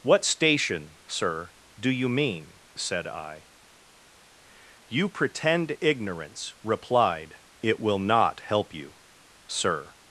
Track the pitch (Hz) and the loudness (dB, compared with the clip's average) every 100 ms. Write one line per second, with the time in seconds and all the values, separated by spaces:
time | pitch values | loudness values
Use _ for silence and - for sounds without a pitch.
0 | 123 196 - - 160 147 - 85 76 - | 4 4 4 2 2 2 0 -4 -6 -20
1 | - - 92 82 87 - - - 123 127 | -12 -4 -2 -2 -10 -18 -20 -4 -2 0
2 | 127 123 143 85 73 - - - - 90 | -2 0 -2 -4 -12 -20 -18 -10 -6 -4
3 | 78 82 78 78 - - - - - - | -6 -10 -12 -16 -20 -20 -20 -20 -20 -20
4 | - - - - - - - - - 120 | -20 -20 -20 -20 -20 -20 -20 -20 -6 -2
5 | 196 - 135 - 156 170 165 - 160 135 | -2 -2 -4 0 2 2 0 0 0 0
6 | 104 85 73 - - - 107 104 - 123 | -4 -6 -10 -12 -14 -10 -2 -2 2 4
7 | 104 82 80 - - - 113 - 107 98 | 4 2 -8 -18 -20 -4 0 2 2 2
8 | 98 113 90 - - 107 - 80 69 - | 4 4 4 0 -2 0 0 -10 -16 -20
9 | - - - - - - - 82 73 - | -20 -20 -20 -20 -10 -2 0 0 -6 -20
10 | - | -20